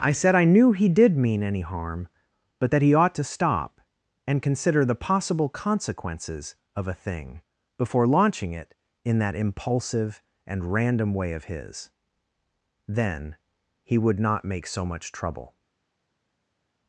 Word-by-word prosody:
I 140 - +4
said 185 +6 +4
I 180 -2 +6
knew 220 +9 +8
he 205 -1 +3
did 215 +2 +7
mean 115 -6 +1
any 100 -2 -3
harm, 85 0 -8 0.5
but 125 - -1
that 145 -1 +3
he 145 0 +7
ought 175 +4 +5
to 145 - -2
stop - - -2 0.5
and 140 -1 0
consider 145 +1 +2
the 120 - +1
possible 180 - -1
consequences 90 - -6 0.2
of 100 -2 -5
a 95 - -5
thing 80 -10 -10 0.4
before 120 0 +1
launching 145 - +2
it 80 -2 -13 0.3
in 115 -1 +1
that 100 -2 -1
impulsive 110 +1 -3 0.2
and 95 -1 -6
random 110 -1 0
way 90 -3 -3
of 80 -1 -10
his; - - -11 1.0
then 95 -9 -4 0.5
he 120 - +1
would 110 -3 +1
not 110 -2 0
make 90 -2 -7
so 95 - -5
much 85 -2 -8
trouble. - - -9
110 Hz, 150 wpm, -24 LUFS, 95-145 Hz, 1.0 s, knew